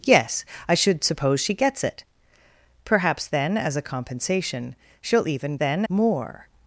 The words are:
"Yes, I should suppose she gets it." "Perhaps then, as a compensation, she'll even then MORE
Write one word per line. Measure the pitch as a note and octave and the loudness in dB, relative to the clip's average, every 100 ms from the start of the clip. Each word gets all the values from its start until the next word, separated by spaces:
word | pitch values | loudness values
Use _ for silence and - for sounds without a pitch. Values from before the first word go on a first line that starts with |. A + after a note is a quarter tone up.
"Yes, | - G3 A2+ - - - - | 6 4 4 -8 -10 -12 0
I | |
should | E3+ G3+ E3 | 2 2 2
suppose | - D#3 C#3 C#3 | 0 0 2 2
she | - | 0
gets | G3 C4+ C4+ | 0 0 0
it." | - - _ _ _ _ _ _ _ _ | -6 -6 _ _ _ _ _ _ _ _
"Perhaps | - G#3 F3 D3 - | 0 2 2 -2 -2
then, | D3 D3 | -2 0
as | G#3+ E3+ C#3+ | 0 -2 -4
a | |
compensation, | - B2+ A#2+ B2 - F#3 - B2+ B2 B2+ _ _ | -4 -8 -6 -8 -2 -2 -2 -8 -10 -14 _ _
she'll | - A#3 - | 0 2 2
even | C#3 C#3+ | -4 -4
then | C#3+ C#3+ D#3+ G#3+ | -2 0 0 0
MORE | F#3+ A3+ D#3 - - - _ | 2 2 0 -4 -14 -20 _